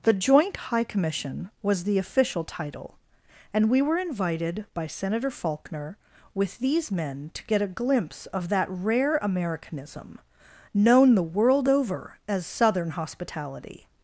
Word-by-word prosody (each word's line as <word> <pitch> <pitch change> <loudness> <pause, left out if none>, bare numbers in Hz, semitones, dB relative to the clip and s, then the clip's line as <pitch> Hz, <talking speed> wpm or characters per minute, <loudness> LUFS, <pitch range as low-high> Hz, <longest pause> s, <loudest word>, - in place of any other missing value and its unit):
The 225 - +6
Joint 275 - +5
High 230 -1 -1
Commission 180 - -4
was 200 -4 0
the 200 0 +1
official 195 -2 +1
title, 155 -2 -9 0.6
and 215 +1 +3
we 260 +3 +4
were 320 +4 +1
invited 190 - -3
by 165 -2 -4
Senator 220 - -2
Faulkner 155 - -6 0.4
with 195 -2 -2
these 295 +6 0
men 150 -6 -5
to - - -9
get 210 -2 +1
a 205 - 0
glimpse 240 - -2
of 180 -3 -5
that 190 -2 +1
rare 225 +11 +1
Americanism 170 - -5 0.5
known 240 +4 +8
the 170 -4 +1
world 255 +9 +3
over 270 -8 0
as 190 -4 -1
Southern 185 -8 +1
hospitality. 155 -2 -9
195 Hz, 140 wpm, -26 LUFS, 170-245 Hz, 0.6 s, known